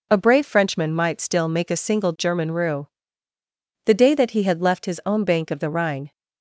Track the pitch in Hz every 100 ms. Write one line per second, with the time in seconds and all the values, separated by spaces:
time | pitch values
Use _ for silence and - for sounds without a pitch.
0 | _ 208 226 269 285 208 196 - 156 160
1 | 170 - - 180 160 165 175 175 - 214
2 | 190 165 175 175 160 165 170 143 143 _
3 | _ _ _ _ _ _ _ _ - 202
4 | 254 294 240 214 196 165 180 185 - 170
5 | 190 214 185 165 160 143 156 165 165 135
6 | 143 _ _ _